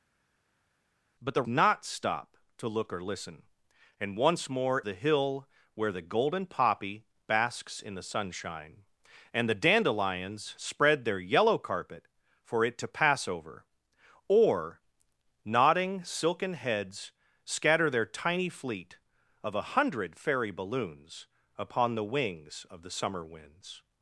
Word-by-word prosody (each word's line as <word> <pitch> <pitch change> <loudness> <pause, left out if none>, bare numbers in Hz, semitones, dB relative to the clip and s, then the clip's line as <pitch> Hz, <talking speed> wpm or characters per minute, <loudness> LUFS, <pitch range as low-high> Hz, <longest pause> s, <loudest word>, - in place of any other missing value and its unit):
But - - -6
the - - +3
not - - +4
stop - - -5 0.2
to 120 - -5
look 110 0 -4
or 90 - -6
listen, - - -9 0.5
and 100 +1 -6
once 160 +1 +3
more 130 0 0
the 105 -2 -6
hill 140 +1 +1 0.3
where 110 -1 -1
the 90 - -7
golden 145 - -1
poppy 110 - 0 0.2
basks 115 +2 0
in 105 -2 -12
the 90 - -10
sunshine, 85 -3 -7 0.5
and 115 0 +1
the 115 - +3
dandelions 100 - +2
spread 150 -3 +3
their 95 - -1
yellow 90 - +5
carpet - - -7 0.3
for 115 -1 +1
it 120 0 -2
to - - -6
pass - - +3
over, - - -9 0.6
or, 460 +3 +4 0.6
nodding 185 0 +4
silken 175 +3 -2
heads 105 - -4 0.3
scatter 160 +1 +4
their 115 -5 +1
tiny 175 +6 -1
fleet 115 - -9 0.4
of - - -6
a - - -4
hundred - - 0
fairy 105 - -1
balloons 85 - -7 0.3
upon 120 -1 0
the 110 -1 -2
wings 90 - -4
of 90 -2 -19
the 90 - -15
summer 90 -2 -4
winds. 80 -2 -17
110 Hz, 130 wpm, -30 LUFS, 95-145 Hz, 0.6 s, yellow